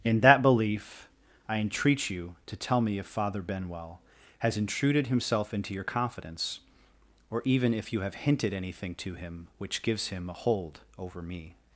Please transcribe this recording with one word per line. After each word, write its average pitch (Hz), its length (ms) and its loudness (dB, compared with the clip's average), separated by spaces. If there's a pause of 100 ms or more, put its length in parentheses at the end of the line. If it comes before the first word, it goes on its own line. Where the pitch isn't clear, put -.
In 113 180 4
that 135 200 12
belief, 110 680 2 (380)
I 110 100 0
entreat 120 520 2
you 87 240 -6 (140)
to - 80 -8
tell 123 260 2
me 104 160 0
if 95 80 -6
Father 101 380 -4
Benwell 87 560 -8 (400)
has 113 180 0
intruded 139 500 0
himself 117 460 0
into 101 220 -4
your 95 80 -6
confidence 90 760 -6 (720)
or 117 160 -2
even 127 280 4
if 110 200 -4
you 107 80 -2
have 98 140 -6
hinted 135 360 0
anything 90 440 -6
to - 180 -8
him 85 340 -12 (120)
which - 240 -6
gives 110 240 0
him 90 200 -6
a 90 60 -8
hold 90 460 -2 (180)
over 90 240 -12
me. 85 320 -12 (220)